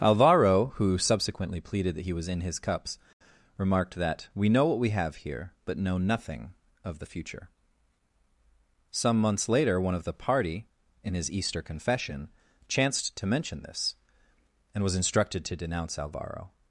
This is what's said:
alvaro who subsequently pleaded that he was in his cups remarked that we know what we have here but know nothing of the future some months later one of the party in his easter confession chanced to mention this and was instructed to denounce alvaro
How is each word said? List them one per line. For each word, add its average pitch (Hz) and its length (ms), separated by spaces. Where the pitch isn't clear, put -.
alvaro 107 760
who 95 200
subsequently 92 640
pleaded 92 320
that 76 120
he 92 80
was 85 140
in 90 140
his 87 160
cups - 400
remarked 95 340
that 85 400
we 101 160
know 127 160
what 151 140
we 120 100
have 87 280
here 76 360
but 76 140
know 92 220
nothing 92 560
of 82 140
the 101 80
future - 460
some 117 320
months 104 260
later 113 320
one 92 140
of 87 120
the 85 80
party 110 540
in 95 100
his 82 160
easter 87 320
confession 78 680
chanced - 500
to 101 100
mention 107 340
this - 340
and 101 100
was 92 120
instructed 92 500
to 90 100
denounce 85 440
alvaro - 520